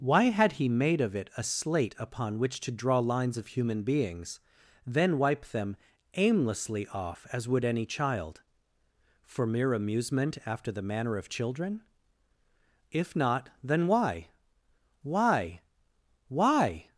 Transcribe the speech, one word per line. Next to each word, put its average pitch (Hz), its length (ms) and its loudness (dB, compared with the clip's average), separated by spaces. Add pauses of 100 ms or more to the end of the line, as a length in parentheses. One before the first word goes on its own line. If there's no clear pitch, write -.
Why 170 300 6
had 208 220 4
He 135 140 0
made 139 320 2
of 104 160 0
it 98 220 -4
a 117 60 -4
slate 156 560 0
upon 110 400 -4
which 131 220 0
to - 100 -6
draw 123 260 2
lines 123 400 0
of 113 80 -8
human 113 380 -2
beings, 101 560 -2 (440)
then 151 360 2
wipe 143 260 2
them 101 320 -4 (380)
aimlessly 117 720 0
off 90 460 -8
as 120 160 -4
would 127 160 2
any 117 200 0
child? 107 560 -4 (840)
For - 220 -4
mere 120 280 0
amusement 120 760 -2
after 113 240 -6
the 101 100 -6
manner 107 360 -4
of 92 120 -8
children? 160 520 -6 (1120)
If 165 240 -4
not, 131 320 0 (120)
then 160 280 0
why? 160 400 0 (760)
Why? 143 600 0 (680)
Why? 156 580 2 (120)